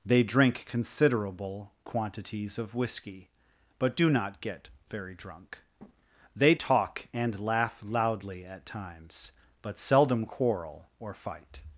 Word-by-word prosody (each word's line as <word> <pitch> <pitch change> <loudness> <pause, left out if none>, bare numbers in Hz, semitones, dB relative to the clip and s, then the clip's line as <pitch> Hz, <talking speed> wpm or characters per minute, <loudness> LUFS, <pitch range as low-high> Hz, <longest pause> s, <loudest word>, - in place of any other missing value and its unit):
They 125 0 +6
drink 125 +3 +4
considerable 105 -6 -1
quantities 105 -2 -5
of 115 -2 -7
whiskey, 105 -6 -4 0.5
but 130 -1 0
do 170 -1 +5
not 100 -9 0
get - - -9 0.2
very 95 -4 -9
drunk; 90 - -15 0.8
they 150 +4 +8
talk 135 -6 +1
and 120 -4 -2
laugh 115 +2 0
loudly 105 -4 -2
at 95 +1 -15
times, 85 -6 -8 0.3
but - - -9
seldom 135 -5 +5
quarrel 120 -1 -3
or - - -10
fight. 75 0 -13
110 Hz, 120 wpm, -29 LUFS, 100-120 Hz, 0.8 s, they